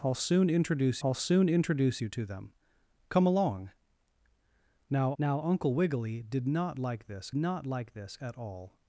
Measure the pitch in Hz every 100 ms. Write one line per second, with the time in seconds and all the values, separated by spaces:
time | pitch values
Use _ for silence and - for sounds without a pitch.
0 | 135 127 - 180 190 165 160 147 131 120
1 | 135 127 - 185 180 170 165 147 131 -
2 | 110 - 104 98 104 _ _ _ _ _
3 | _ 185 185 190 180 95 98 _ _ _
4 | _ _ _ _ _ _ _ _ _ 139
5 | 131 143 147 143 160 185 147 127 180 135
6 | 113 113 110 131 123 156 180 131 127 113
7 | - 98 - 139 170 185 135 127 113 107
8 | 98 - 131 123 113 92 92 _